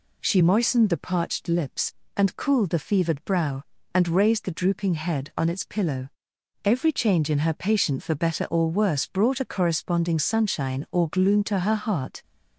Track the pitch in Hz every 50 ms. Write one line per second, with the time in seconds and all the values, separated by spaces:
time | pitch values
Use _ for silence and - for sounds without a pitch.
0 | _ _ _ _ - - - 185 165 170 190 226 233 - - 240 226 185 175 -
1 | - - 185 175 165 - - - _ - 170 175 147 - _ - - - _ -
2 | - - _ - 202 190 - - - 285 285 254 214 170 - 156 - - 208 190
3 | 175 165 156 139 _ - 190 180 160 143 135 135 - _ - - - _ _ 180
4 | 175 170 165 185 202 220 226 - - 185 160 - 175 185 196 - - 190 170 151
5 | 156 175 160 135 139 - _ - 165 170 170 190 - _ - 220 190 160 135 131
6 | 131 135 _ _ _ _ _ _ _ _ _ _ - 202 233 254 - 320 - -
7 | - 220 185 165 151 - 151 143 151 165 156 _ - 196 220 202 - - 135 131
8 | - - 156 151 170 165 165 - 180 - - 165 165 160 165 202 214 190 151 139
9 | - - _ 185 208 247 269 - 254 _ - - 180 170 165 - - - 175 170
10 | 165 170 165 156 - - - 226 220 202 - - 139 131 131 135 165 _ - 180
11 | 170 160 - 185 185 196 208 208 202 - 208 185 175 208 220 208 - 233 196 143
12 | 131 - - - _ _ _ _ _ _ _